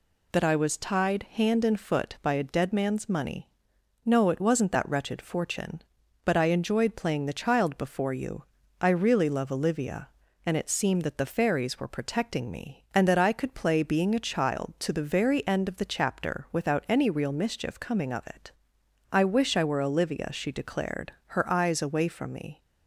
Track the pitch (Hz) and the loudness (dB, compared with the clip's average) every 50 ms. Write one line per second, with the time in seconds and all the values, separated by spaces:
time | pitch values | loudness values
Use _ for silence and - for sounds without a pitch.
0 | _ _ _ _ _ _ - 175 165 160 156 151 151 151 - - - - 202 190 | _ _ _ _ _ _ 0 2 4 4 4 4 2 0 0 -4 -4 -2 0 0
1 | 190 190 196 202 - - - - 220 220 233 233 226 226 220 202 - - 165 143 | 2 0 0 -2 -4 -8 -2 0 2 2 4 4 4 2 0 0 0 0 0 0
2 | - - - - - 151 143 139 143 135 - 170 175 185 214 202 202 202 208 214 | 0 -4 -12 -4 -2 0 0 0 -2 0 0 0 0 2 0 0 0 0 -2 -4
3 | - - 190 156 127 - - - - _ _ _ _ _ _ _ _ _ _ _ | -2 -4 -4 -2 -2 -4 -6 -10 -12 _ _ _ _ _ _ _ _ _ _ _
4 | _ 233 233 233 214 180 165 - 185 220 247 - 214 180 - - - - 143 139 | _ 4 4 6 6 4 2 2 2 2 4 4 2 2 2 0 0 0 -2 -2
5 | - - 127 120 - - - 180 170 - - - - - - 165 - _ _ _ | -2 -4 -8 -8 -8 -6 -4 -4 -4 -4 -6 -8 -8 -10 -10 -12 -14 _ _ _
6 | _ _ _ _ _ - 170 170 160 165 175 175 170 - 208 220 226 220 214 - | _ _ _ _ _ 2 2 4 4 4 2 2 0 0 2 2 2 0 0 -2
7 | - 170 156 147 143 139 147 - - 240 240 247 202 160 135 - 139 - - - | -2 -2 0 0 -2 -4 -4 -4 0 2 2 2 2 0 0 -4 -10 -8 -4 -4
8 | 135 135 131 131 131 - - - - _ _ _ _ _ _ _ - 180 180 170 | -2 -2 -2 -4 -6 -8 -8 -10 -14 _ _ _ _ _ _ _ 2 2 4 4
9 | 190 226 247 214 160 151 143 135 135 135 135 131 147 165 160 151 131 - - - | 4 4 4 4 4 2 2 -2 -2 -2 -2 0 0 0 0 0 -6 -6 -8 -10
10 | - - _ _ _ _ _ _ _ 170 160 151 - - - - - 190 190 180 | -12 -16 _ _ _ _ _ _ _ -2 -2 -2 0 0 0 0 2 2 2 2
11 | 165 151 - - 139 - - - 233 226 180 139 123 131 - - 135 - - - | 0 -2 -2 -2 -4 -2 0 0 2 2 2 0 -2 -4 -6 -8 -10 -10 -8 -10
12 | 120 - - 233 233 _ - 143 123 117 85 65 - 147 135 _ _ _ - 196 | -10 -4 -2 -2 -2 _ -6 -6 -6 -6 -10 -10 -12 -14 -18 _ _ _ 2 4
13 | 190 180 180 180 180 202 226 - - 262 _ - - 170 160 156 156 - 156 156 | 6 6 6 4 4 2 2 0 -4 -6 _ -2 0 2 2 2 2 2 0 0
14 | 175 202 220 233 - - - - 135 131 - - - - - _ - - 151 165 | 2 0 0 -2 -2 -4 -2 0 0 0 -2 -4 -6 -8 -8 _ -6 -4 -2 -2
15 | 151 147 - 180 220 254 285 285 - - 190 196 190 190 185 - 202 - - - | -2 0 0 2 2 2 2 0 0 0 0 0 0 -2 -4 -6 -6 -6 -2 -2
16 | 156 127 - - - 82 - - 143 _ - 165 160 160 147 - - - 214 269 | -2 -2 -2 -4 -6 -6 -6 -6 -10 _ -6 -4 0 0 -2 -2 0 0 2 2
17 | 294 226 151 147 143 139 139 147 196 226 - - - - - - - - 240 202 | 2 2 0 0 -2 -2 -2 -2 -4 -4 -4 -6 -8 -10 -8 -10 -6 -4 -2 -2
18 | 147 127 123 - - - - - _ - _ _ _ _ _ _ _ _ _ _ | -2 -2 -4 -6 -8 -10 -18 -18 _ -20 _ _ _ _ _ _ _ _ _ _
19 | _ _ - 190 196 190 190 254 277 - - 175 160 147 147 139 139 139 139 160 | _ _ 2 2 2 4 4 2 2 2 2 0 0 2 0 0 0 0 2 2
20 | 180 160 151 - - - - - - 147 135 - - - - - - - 50 - | 0 0 -2 -6 -6 -8 -8 -8 -8 -6 -8 -8 -10 -6 -6 -6 -6 -4 -6 -8
21 | - - - _ _ _ - 180 - - 180 180 175 175 165 - 156 143 156 156 | -10 -12 -16 _ _ _ -4 -4 -2 0 0 0 2 0 0 -2 -2 -2 0 0
22 | 165 170 - - 131 123 127 - - - 147 _ _ _ _ _ _ | 0 0 -2 -8 -10 -10 -10 -10 -12 -14 -16 _ _ _ _ _ _